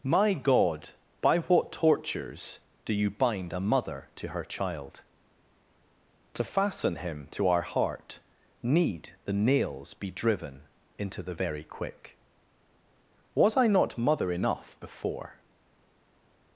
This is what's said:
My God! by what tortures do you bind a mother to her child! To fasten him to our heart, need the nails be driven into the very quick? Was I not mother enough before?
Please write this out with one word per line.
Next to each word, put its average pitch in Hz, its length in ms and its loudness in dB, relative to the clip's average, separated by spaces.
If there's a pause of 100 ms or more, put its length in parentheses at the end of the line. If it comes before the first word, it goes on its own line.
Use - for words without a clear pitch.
My 190 300 2
God! 107 560 2 (320)
by 151 200 4
what - 300 2
tortures 82 880 0 (240)
do 113 80 -2
you 104 180 2
bind 98 420 0
a 92 60 -2
mother 98 560 -2
to - 140 -8
her 85 140 -4
child! 78 600 -6 (1300)
To - 100 -2
fasten 185 520 0
him 76 340 -8
to 98 180 0
our 87 140 4
heart, - 580 -4 (440)
need 123 480 0 (140)
the 101 80 -2
nails 101 600 0
be 98 160 -6
driven 87 540 -2 (340)
into 98 240 -4
the 87 140 -6
very 80 300 -4
quick? - 540 -12 (1160)
Was 202 240 4
I 240 100 4
not 196 300 2
mother 120 340 2
enough 92 480 -2
before? - 600 -8 (1160)